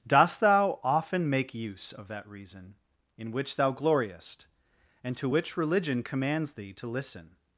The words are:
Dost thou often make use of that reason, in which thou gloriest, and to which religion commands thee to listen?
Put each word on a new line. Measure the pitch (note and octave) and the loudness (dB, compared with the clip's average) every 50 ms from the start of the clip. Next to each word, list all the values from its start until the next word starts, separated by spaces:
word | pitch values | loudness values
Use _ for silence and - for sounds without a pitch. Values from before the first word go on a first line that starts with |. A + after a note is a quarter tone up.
| _ | _
Dost | - C#3 C#3 D#3+ F3 - - | 6 6 8 8 6 4 2
thou | A3+ G3+ G3+ G3+ G3+ G3 - - - | 4 6 6 6 4 2 0 -2 0
often | B2+ C#3+ D#3+ D#3+ - - F3+ E3+ D3 | 2 2 2 0 0 -2 -2 0 2
make | C#3 C3+ B2+ C3 - | 0 0 -2 -4 -6
use | A2+ A2+ G#2+ G2 F#2 - - | -8 -8 -8 -8 -10 -12 -12
of | - - G#2 | -12 -14 -12
that | F#2+ G#2+ G#2 G2+ | -10 -10 -12 -10
reason, | G#2 G2+ G2+ G2 F#2 F#2+ F#2+ F#2 F#2 G2+ _ _ _ _ _ _ _ _ | -14 -16 -16 -16 -16 -18 -18 -18 -20 -20 _ _ _ _ _ _ _ _
in | - A2+ A2+ | -12 -10 -6
which | A2+ C3 C#3 - - | -4 -4 -4 -4 0
thou | - C#3 C3+ | 2 2 2
gloriest, | B2+ A#2+ C#3 D#3+ D#3 C#3 A#2 G2+ F2 D#2 - - - _ - _ _ _ _ _ _ _ _ _ _ _ - | 2 2 2 4 4 4 2 -2 -6 -14 -16 -16 -18 _ -20 _ _ _ _ _ _ _ _ _ _ _ -6
and | B2+ B2 | -6 -6
to | - - | -2 -2
which | C3 C3 D#3+ D#3+ - - | 0 0 0 0 -2 -4
religion | F3+ D#3+ D3+ E3+ G3+ F3 D3+ C3 B2 | -2 0 2 2 2 2 2 -2 -2
commands | A#2 - C#3+ C3 C3+ C#3 D3+ D#3+ D#3 C#3+ | -2 -2 -4 -2 -2 0 0 -2 -4 -4
thee | - A2+ G2+ G2 F#2 | -6 -12 -12 -12 -12
to | - - | -10 -8
listen? | A#2 A#2 C3 C#3 - - F#2 E2 E2 F2 _ _ _ _ | -6 -6 -6 -6 -8 -12 -14 -16 -20 -20 _ _ _ _